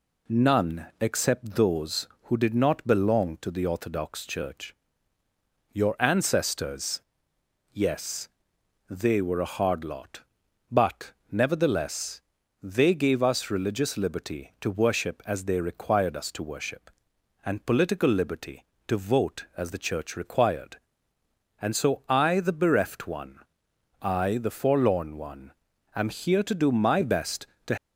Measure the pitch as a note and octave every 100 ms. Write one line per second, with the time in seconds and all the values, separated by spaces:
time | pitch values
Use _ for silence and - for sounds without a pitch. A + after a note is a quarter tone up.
0 | _ _ - A#2 C3 C3+ F2 E2 - _
1 | A2 - - B2 A2 G2+ G#2 D#2+ D#2 -
2 | - _ - A#2 A2+ A#2 C#3 D#3 A#2 G#2
3 | G2+ A2+ F2+ D#2+ G2+ F2 F2+ E2+ E2+ E2
4 | D2+ - - F2 C#2+ - - _ _ _
5 | _ _ _ _ _ _ _ G2+ G#2 -
6 | B2 F#3 - G2 - - D2 C#2 - -
7 | _ _ _ _ _ _ _ G2+ F#2+ D2+
8 | - - - _ _ _ _ _ _ F#2
9 | A#2 G#2+ F2+ F2 F2 - F#2+ F2 D#2+ C#2
10 | - - _ _ _ _ _ A#2+ A2 -
11 | - _ _ G2+ C3 E3 D#3+ F#2 D2 -
12 | - - _ _ _ _ G2 G2+ D#3 E3+
13 | C#3 C3 B2+ A#2+ - G2 G2 G#2 C#3+ -
14 | F#2 E2 - D2+ - _ A#2+ G2 A#2 A2+
15 | G2 - - G2+ F#2+ F#2 E2+ - - G#2
16 | F#2 D2 - - D#2 C#2 - - - _
17 | _ _ _ _ - G#2 - A#2+ F3 F#3
18 | D3+ G2 E2 E2 - C2+ _ _ - A2
19 | F#2+ C3 F2 - - - F2 F#2+ - E2+
20 | - - F2 - A#2 D2+ - - _ _
21 | _ _ _ _ _ _ G#2+ A2 C#3+ C3
22 | - C3 D#3 F#3 F3+ D#3 F3 B2 F#2 -
23 | - D#2 C2+ C2+ _ _ _ _ _ _
24 | G2 F#2 F#2+ A#2 A2 - C3+ C#3+ A#2 F#2
25 | D#2 D2+ D2 C#2 C2+ _ _ _ _ G#2+
26 | G#2+ - - F#3+ G3+ F#3+ D3 A#2 G#2+ E3
27 | C#3+ F#2 - - - _ - - _